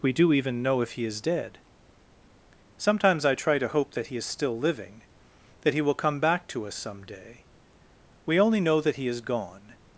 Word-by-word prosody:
We 135 -2 +2
do 165 +3 +5
even 130 -3 0
know 130 -1 +2
if 120 - -4
he 120 - -4
is 105 -1 -5
dead. 165 +10 -3 1.2
Sometimes 195 -7 +3
I 135 -2 +5
try 150 +1 +1
to 125 -3 -2
hope 145 -2 -1
that - - -4
he 130 - -8
is 115 - -5
still 130 -6 -3
living, 115 - -3 0.6
that 150 - +3
he 155 - +1
will 145 -1 +1
come 150 -2 -1
back 175 +3 +2
to 105 - -6
us 100 - -9
some 100 -3 -9
day. 95 - -18 0.8
We 165 +3 +3
only 215 0 +5
know 160 -3 +3
that 150 -1 +1
he 135 -2 -5
is 120 -1 -3
gone." 110 -3 -6
140 Hz, 205 wpm, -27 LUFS, 120-160 Hz, 1.2 s, do